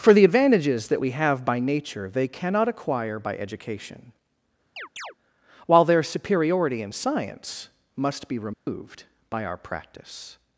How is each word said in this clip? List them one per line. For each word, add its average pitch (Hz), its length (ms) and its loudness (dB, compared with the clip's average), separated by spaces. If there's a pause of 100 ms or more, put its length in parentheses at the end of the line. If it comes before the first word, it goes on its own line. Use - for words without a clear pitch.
For 214 140 8
the 202 100 10
advantages 170 600 4
that - 120 0
we 131 120 0
have 139 340 0
by 123 160 0
nature 127 500 -4
they 131 160 -2
cannot 202 440 -2
acquire 117 500 -4
by 107 160 -6
education; 107 760 -12 (1500)
while 170 180 6
their 165 200 4
superiority 160 800 -2
in 101 80 -8
science - 800 -8 (260)
must 139 320 -6
be 127 100 -6
removed - 680 -10 (260)
by 110 140 -4
our 90 120 -6
practice. - 800 -14 (200)